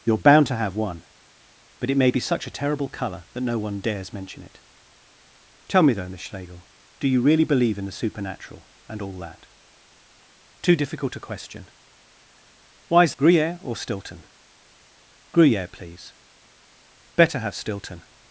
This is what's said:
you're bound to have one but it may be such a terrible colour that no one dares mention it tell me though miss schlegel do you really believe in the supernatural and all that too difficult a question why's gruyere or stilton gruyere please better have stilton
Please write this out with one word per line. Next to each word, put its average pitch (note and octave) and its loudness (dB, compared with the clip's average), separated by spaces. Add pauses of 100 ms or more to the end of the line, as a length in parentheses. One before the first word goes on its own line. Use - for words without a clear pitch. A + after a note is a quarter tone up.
you're A2 2
bound C#3+ 6
to B2+ -4
have G#2 -4
one F#2+ -4 (720)
but B2 -2
it C#3 2
may C3 6
be B2+ 0
such - -4
a - -12
terrible C#3+ -4
colour F2+ -8
that B2+ -6
no A#2 -2
one G#2 -4
dares G2+ -6
mention F#2+ -12
it F2 -20 (1080)
tell F#3 4
me C#3 6
though F#2 -6
miss F#2 -12
schlegel F2+ -12 (340)
do C#3 -2
you B2+ 2
really D#3 4
believe B2 2
in G2 -6
the G2 -8
supernatural - -8 (220)
and A2 -10
all G2 -8
that E2 -14 (1200)
too F3 6
difficult C#3 -6
a - -10
question - -12 (1160)
why's E3+ 6
gruyere E3 4
or C3 -6
stilton F#2+ -8 (1080)
gruyere A#2 4
please - -16 (1040)
better E3 4
have G#2+ -6
stilton G2 -8 (260)